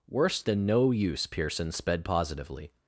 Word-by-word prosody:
"Worse - - +1
than 100 -2 0
no 120 +5 +4
use," 100 - 0
Pearson 80 -1 -3
sped 85 -1 -2
positively. 85 -6 -4
90 Hz, 145 wpm, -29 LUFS, 85-105 Hz, -, no